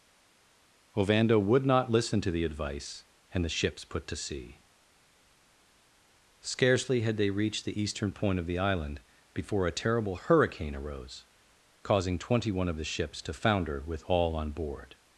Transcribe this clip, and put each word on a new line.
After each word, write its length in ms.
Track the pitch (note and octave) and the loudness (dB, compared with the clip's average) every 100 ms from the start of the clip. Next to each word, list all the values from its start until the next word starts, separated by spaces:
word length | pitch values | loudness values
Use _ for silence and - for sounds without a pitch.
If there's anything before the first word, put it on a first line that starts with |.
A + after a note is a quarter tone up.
| _ _ _ _ _ _ _ _ _ G#2+ | _ _ _ _ _ _ _ _ _ 0
Ovando 420 | G2 G#2+ A2+ A2+ | 4 6 6 4
would 280 | G2 C3 C3+ | 6 2 4
not 240 | C3 A#2+ | 2 4
listen 280 | A#2+ - G#2 | 0 2 0
to 80 | F#2 | 0
the 140 | E2+ | -2
advice, 600 | E2 D2+ D2 C#2+ - - _ _ _ | -2 -4 -6 -6 -10 -16 _ _ _
and 140 | F#2+ | -2
the 40 | E2+ | -2
ships 360 | - F2+ - | 0 -2 -4
put 220 | - E2 - | -8 -8 -6
to 100 | D#2+ | -10
sea; 460 | - C#2 - - _ _ _ _ _ _ _ _ _ _ _ _ _ _ _ _ _ _ | -8 -10 -12 -20 _ _ _ _ _ _ _ _ _ _ _ _ _ _ _ _ _ _
scarcely 600 | - - B2+ B2+ - B2 | -12 2 4 4 2 0
had 180 | A2+ G#2+ | 0 2
they 100 | G2+ | 0
reached 380 | G2 G#2+ - - | 2 -2 -2 -6
the 120 | G2+ | -4
eastern 320 | G#2 - G#2 | -4 -2 -4
point 280 | - G#2 F#2 | 0 0 0
of 80 | E2+ | 0
the 100 | F2 | 0
island 440 | G2 F#2+ D2 C#2+ _ _ _ | 0 0 -4 -10 _ _ _
before 320 | - - G#2 F2 | -10 -4 0 0
a 120 | - | 0
terrible 380 | A2+ A#2 G2+ F2+ | 0 0 -2 -6
hurricane 580 | - E3 A#2+ - D#2 | 4 4 4 0 -8
arose, 520 | C#2 - C#2 C2 - _ _ _ _ _ _ | -8 -8 -10 -14 -18 _ _ _ _ _ _
causing 340 | - G2+ F#2 F2 | 2 2 2 -2
twenty 340 | - A#2+ A2 | 0 0 2
one 180 | F#2 F2+ | 0 -2
of 80 | D#2 | -2
the 80 | |
ships 360 | D#2 - D#2+ - | -6 -4 -4 -4
to 140 | - | -10
founder 460 | D#2 A2+ G2+ D2+ C#2 | -2 2 2 0 -6
with 180 | D2+ D#2+ | -6 -8
all 300 | - F2+ E2+ | 0 2 2
on 160 | D#2+ D#2 | 0 -4
board. 460 | D2 D2+ C2+ - - _ | -6 -6 -8 -14 -20 _